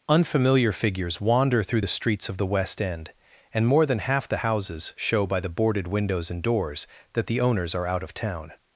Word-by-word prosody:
Unfamiliar 135 -7 +4
figures 95 -4 -2
wander 120 +2 +3
through 115 +3 0
the 100 - -1
streets 105 0 +2
of 95 - -7
the 100 - -1
West 95 0 0
End, 85 -5 -5 0.4
and 115 +1 +2
more 150 +5 +5
than 130 -6 0
half 135 +1 -1
the - - -1
houses 100 -8 -1
show 105 -3 +1
by 95 -1 -1
the 95 - -5
boarded 105 +1 -1
windows 95 -3 -1
and 85 -1 -7
doors 110 -11 0 0.3
that - - -2
the 120 +2 -1
owners 100 -10 +1
are 90 0 -2
out 90 0 -2
of - - -12
town. 85 -8 -6
105 Hz, 205 wpm, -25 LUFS, 90-120 Hz, 0.4 s, more